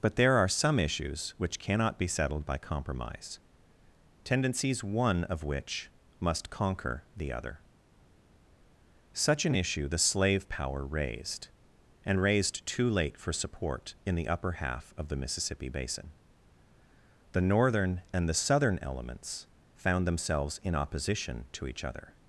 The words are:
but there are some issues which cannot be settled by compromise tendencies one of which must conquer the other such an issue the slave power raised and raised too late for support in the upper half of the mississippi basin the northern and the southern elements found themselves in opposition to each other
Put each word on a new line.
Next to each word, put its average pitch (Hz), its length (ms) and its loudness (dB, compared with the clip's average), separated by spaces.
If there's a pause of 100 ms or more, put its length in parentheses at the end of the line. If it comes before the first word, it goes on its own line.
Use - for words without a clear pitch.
but 107 140 2
there 127 180 6
are 107 140 6
some 151 320 2
issues 76 580 -2
which 87 220 -2
cannot 110 400 0
be 90 80 2
settled 76 360 0
by 67 140 -2
compromise 67 840 -6 (840)
tendencies 131 600 0
one 104 420 2
of 78 180 -4
which - 480 -4 (280)
must 85 300 0
conquer 95 560 -2 (100)
the 76 160 -6
other 60 300 -8 (1500)
such - 320 2
an 156 80 4
issue 87 340 0
the 82 120 -2
slave 98 500 4
power 69 340 -4
raised 69 680 -4 (540)
and 98 180 2
raised 101 440 2
too 123 240 0
late 85 280 2
for - 160 -6
support - 600 -6 (120)
in 92 100 0
the 85 120 0
upper 87 260 -2
half 64 440 -6
of 76 120 -6
the 73 60 -2
mississippi - 540 -6
basin 67 440 -6 (1200)
the 92 80 4
northern 98 600 4 (120)
and 87 140 2
the 82 60 2
southern 117 480 2
elements 62 680 -10 (260)
found 90 340 2
themselves 76 560 -2
in 90 100 0
opposition 71 760 -4
to - 160 -8
each - 160 -10
other - 300 -10 (160)